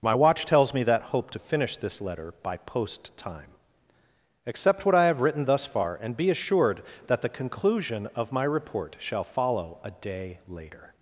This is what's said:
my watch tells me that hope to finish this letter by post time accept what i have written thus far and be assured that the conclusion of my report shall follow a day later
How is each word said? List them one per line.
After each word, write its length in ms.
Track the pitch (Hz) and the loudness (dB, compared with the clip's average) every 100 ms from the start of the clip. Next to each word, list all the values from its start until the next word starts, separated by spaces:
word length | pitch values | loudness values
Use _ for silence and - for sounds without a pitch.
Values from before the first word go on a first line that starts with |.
my 120 | 113 | 2
watch 300 | 120 151 - | 6 6 4
tells 280 | - 151 135 | 4 6 6
me 80 | 135 | 2
that 200 | 117 98 | 2 2
hope 280 | - 127 - | 2 -4 -2
to 100 | 110 | -12
finish 380 | - 156 123 - | -4 -2 -2 -4
this 240 | 101 - | -8 -6
letter 320 | 98 82 80 - | -8 -6 -10 -8
by 160 | 95 87 | -8 -8
post 580 | - 123 104 - - - | -6 -4 -4 -8 -16 -14
time 360 | 98 80 - _ _ _ _ _ _ _ _ _ - | -12 -12 -16 _ _ _ _ _ _ _ _ _ -12
accept 380 | - 190 196 | 0 0 2
what 120 | 202 180 | 4 6
i 100 | 170 | 4
have 160 | 143 | 4
written 240 | 143 147 135 | 2 2 2
thus 200 | 139 - | 0 0
far 300 | 107 85 87 | -2 -2 -4
and 200 | 113 120 | -6 0
be 140 | 185 | 0
assured 520 | 170 - 196 123 95 - - - | 0 2 4 4 2 -8 -20 -2
that 140 | 127 | 0
the 80 | 120 | 0
conclusion 800 | - 127 - 202 226 170 110 104 - | -6 -8 0 0 0 -2 -6 -6 -6
of 160 | 113 | -4
my 120 | 127 | -2
report 540 | 143 151 151 107 78 - | 0 -2 -4 -6 -6 -10
shall 240 | - 90 | -6 -6
follow 540 | 85 - 127 113 82 85 | -4 -2 0 0 -4 -12
a 100 | - | -14
day 480 | 92 104 92 92 87 - | -10 -8 -8 -8 -12 -14
later 460 | 85 78 - - _ | -14 -14 -18 -20 _